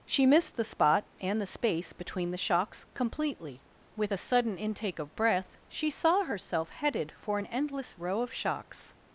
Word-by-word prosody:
She 270 - +5
missed 300 +6 +6
the 230 - +1
spot 205 -2 +3
and 200 +3 0
the - - -2
space 180 -4 -1
between 175 0 -4
the 180 - -4
shocks 180 +1 +1
completely. 235 - -3 0.3
With 210 -1 0
a 200 - +1
sudden 230 -1 +2
intake 215 -3 -3
of 150 0 -7
breath, 220 -5 +1
she 310 - -1
saw 335 +6 +3
herself 175 - -2
headed 290 - -1
for 205 -1 -2
an 200 - -3
endless 275 -2 -4
row 185 +6 -1
of 245 - -4
shocks. - - -4
210 Hz, 175 wpm, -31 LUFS, 180-255 Hz, 0.3 s, missed